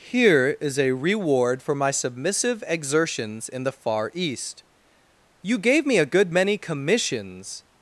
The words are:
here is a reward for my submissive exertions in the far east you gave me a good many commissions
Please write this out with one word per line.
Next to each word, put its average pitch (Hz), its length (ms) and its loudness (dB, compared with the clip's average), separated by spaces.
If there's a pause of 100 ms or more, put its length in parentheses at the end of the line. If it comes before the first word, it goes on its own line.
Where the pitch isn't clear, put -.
here 160 560 4
is 139 180 -4
a 135 140 2
reward 131 680 2
for 147 160 -4
my 139 160 0
submissive 175 720 -2
exertions 147 800 -2
in 127 160 -8
the 131 80 -2
far 110 420 -2
east 165 500 -6 (800)
you 220 160 -2
gave 269 280 2
me 254 120 2
a 151 80 4
good 175 280 2
many 190 240 2
commissions 139 1080 -6 (180)